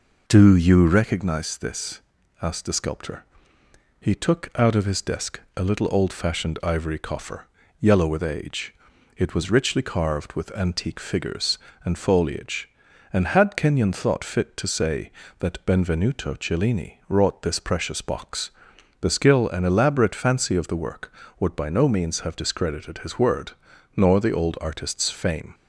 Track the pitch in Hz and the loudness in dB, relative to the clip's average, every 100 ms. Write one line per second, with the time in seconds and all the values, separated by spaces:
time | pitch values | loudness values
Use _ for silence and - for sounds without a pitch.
0 | _ _ _ 104 101 92 85 90 85 98 | _ _ _ 8 10 8 8 6 8 4
1 | 110 98 92 78 76 - - - - - | 2 -2 -2 -4 -6 -10 -10 -10 -12 -14
2 | _ _ _ _ 85 82 - - - - | _ _ _ _ -8 -6 -6 -6 -6 -8
3 | - - _ _ _ _ _ _ _ _ | -12 -14 _ _ _ _ _ _ _ _
4 | - 98 - 170 - - 117 110 98 95 | -2 0 0 -2 -2 2 2 2 0 -4
5 | - - - - _ - 95 104 107 98 | -4 -6 -8 -12 _ -4 -2 0 0 2
6 | 95 - 87 85 82 78 87 82 80 78 | 0 0 -4 -2 -4 -4 -2 -2 -4 -8
7 | - 76 - - - _ _ _ 104 101 | -8 -10 -10 -14 -16 _ _ _ 4 4
8 | 80 78 82 73 - - - _ _ _ | 4 0 -4 -6 -8 -10 -10 _ _ _
9 | _ - 90 175 151 117 - 135 135 92 | _ -4 -2 0 2 0 2 -4 -4 -2
10 | 80 76 - 76 - - 92 87 87 - | -2 -2 -6 -10 -8 -4 -4 -2 -8 -10
11 | - 92 - - - - - _ 90 82 | -6 -4 -4 -4 -4 -4 -8 _ -6 -2
12 | - 92 78 - - - - _ _ _ | 2 2 2 -4 -8 -10 -10 _ _ _
13 | _ 95 90 185 202 - 151 139 104 90 | _ -2 2 4 2 2 0 2 0 0
14 | 120 - - - - - 90 - 80 69 | -2 -2 -2 -4 -4 -6 -8 -2 -2 -2
15 | - - - _ 90 - - 92 87 82 | -8 -18 -20 _ -6 -4 0 2 2 0
16 | 107 - 73 65 - 85 107 110 - - | 0 -2 -8 -8 -4 -2 0 -2 -6 -16
17 | _ 98 98 - 90 - - 90 - - | _ 2 2 0 -6 -6 -4 -4 -4 -8
18 | - - - - - _ - - _ _ | -6 -8 -8 -10 -10 _ -20 -20 _ _
19 | 92 - 139 135 110 92 90 95 143 139 | -2 2 4 4 2 0 2 4 2 2
20 | 107 - 127 127 - 90 78 85 73 - | 0 0 -2 -2 0 -2 -2 -6 -6 -10
21 | - - - _ 90 - 76 92 147 101 | -18 -20 -20 _ -4 -2 -2 2 2 2
22 | 82 - 85 - 87 - 85 76 - 80 | -2 -4 -8 -6 -8 -4 -4 -4 -12 -14
23 | 85 - 123 71 - - _ - _ - | -12 0 0 0 -6 -18 _ -20 _ 2
24 | 92 98 110 87 82 80 80 - - - | 4 4 2 0 -2 -2 -8 -8 -10 -6
25 | - - 95 78 - - | -6 -2 -4 -4 -10 -20